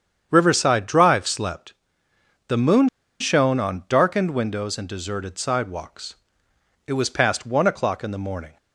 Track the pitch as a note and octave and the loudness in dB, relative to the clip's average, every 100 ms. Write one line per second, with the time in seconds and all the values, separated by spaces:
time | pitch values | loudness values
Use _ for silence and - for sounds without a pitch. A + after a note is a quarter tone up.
0 | _ _ _ D#3+ E3+ D#3 C#3+ A#2 G2 D3+ | _ _ _ 2 2 2 0 0 0 4
1 | F3+ A#2+ - - G2+ D#2 - _ _ _ | 4 4 -2 -6 -6 -8 -18 _ _ _
2 | _ _ _ _ _ A#2+ B2+ A3+ C4+ _ | _ _ _ _ _ 0 4 4 4 _
3 | _ _ - D#3 C3 C3 G2 F#2 - C3 | _ _ 0 2 2 2 -2 -4 2 4
4 | F3+ G#3 F#3 C3 A2 G#2 G#2 G#2+ F#2+ G2 | 4 2 -2 -2 -2 -4 -6 -8 -8 -8
5 | F2+ G2+ F#2+ F2+ - B2+ G#2 F2 - - | -6 -6 -8 -8 -2 -2 -2 -8 -12 -16
6 | - - _ _ _ _ _ _ - C3+ | -18 -18 _ _ _ _ _ _ -6 -2
7 | A#2+ - A#2+ - A2+ C3 - - A2+ F#2+ | -2 2 0 0 -2 0 0 0 -4 -2
8 | A2 G2 G2 F#2 D#2+ D2+ _ | -6 -6 -6 -8 -10 _ _